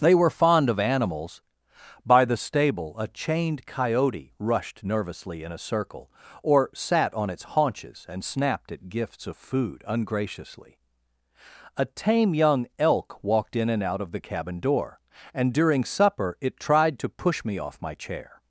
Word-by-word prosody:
They 170 Hz, +4 st, +8 dB
were 175 Hz, -2 st, +5 dB
fond 165 Hz, -4 st, +5 dB
of 115 Hz, -4 st, +1 dB
animals. 95 Hz, -, -1 dB, 0.6 s
By 125 Hz, +2 st, +8 dB
the 120 Hz, 0 st, 0 dB
stable 115 Hz, -, -1 dB
a 110 Hz, -, -3 dB
chained 160 Hz, +1 st, -3 dB
coyote 125 Hz, -, -1 dB
rushed -, -, -2 dB
nervously 95 Hz, -5 st, -5 dB
in 85 Hz, -, -9 dB
a 85 Hz, -, -10 dB
circle, -, -, -6 dB, 0.3 s
or 140 Hz, -3 st, +4 dB
sat 170 Hz, -2 st, +1 dB
on 105 Hz, -2 st, -2 dB
its 90 Hz, -, -8 dB
haunches 140 Hz, -, -2 dB
and 95 Hz, +2 st, -8 dB
snapped 140 Hz, 0 st, -2 dB
at 95 Hz, -, -12 dB
gifts 115 Hz, +2 st, -6 dB
of -, -, -9 dB
food 130 Hz, -3 st, -4 dB
ungraciously. 105 Hz, -, -5 dB, 1.0 s
A 135 Hz, -, +2 dB
tame 215 Hz, -, +2 dB
young 150 Hz, -5 st, +4 dB
elk -, -, +1 dB
walked 110 Hz, +3 st, 0 dB
in 115 Hz, -1 st, +1 dB
and 110 Hz, -3 st, 0 dB
out 95 Hz, +1 st, -2 dB
of 95 Hz, -4 st, -7 dB
the -, -, -5 dB
cabin 85 Hz, +2 st, -7 dB
door, -, -, -1 dB, 0.4 s
and 125 Hz, -1 st, +1 dB
during 150 Hz, -2 st, +4 dB
supper 195 Hz, -, +2 dB
it 130 Hz, -, -4 dB
tried 155 Hz, -2 st, +4 dB
to -, -, -7 dB
push 175 Hz, -7 st, -1 dB
me 100 Hz, -4 st, -3 dB
off -, -, -9 dB
my -, -, -7 dB
chair. -, -, -10 dB
120 Hz, 165 wpm, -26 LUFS, 100-150 Hz, 1.0 s, They